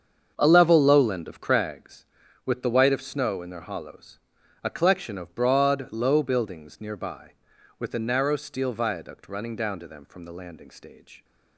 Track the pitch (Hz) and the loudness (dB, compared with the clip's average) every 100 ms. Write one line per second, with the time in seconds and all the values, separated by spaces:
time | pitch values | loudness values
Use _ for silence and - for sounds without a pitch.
0 | _ _ _ - 147 175 170 165 139 147 | _ _ _ 0 6 8 8 6 8 6
1 | 120 92 80 - - 123 85 71 - - | 6 -2 -8 -12 0 0 0 -8 -20 -20
2 | _ _ _ _ - 123 123 120 135 135 | _ _ _ _ -4 -2 2 4 4 2
3 | - 143 120 95 87 87 101 95 76 - | -4 -4 -4 -4 -8 -12 -8 -10 -10 -18
4 | - - _ _ _ _ 113 - 175 190 | -20 -20 _ _ _ _ -8 0 2 2
5 | - 98 87 - 123 135 139 139 131 113 | -4 -10 -10 -2 2 2 2 0 -4 -2
6 | 123 151 131 127 104 85 76 - 107 101 | 2 2 2 -2 -2 -8 -14 -14 -10 -8
7 | 95 71 73 _ _ _ _ _ 120 120 | -8 -10 -18 _ _ _ _ _ -6 -4
8 | 113 127 139 147 - 131 131 110 113 90 | -2 -2 0 -2 -4 -4 -4 -2 -4 -4
9 | 73 71 - 101 117 110 107 95 80 76 | -10 -16 -10 -8 -8 -4 -4 -6 -10 -16
10 | 71 90 85 87 90 78 71 - 76 69 | -16 -16 -12 -12 -12 -14 -18 -18 -20 -20
11 | - - _ _ _ | -20 -20 _ _ _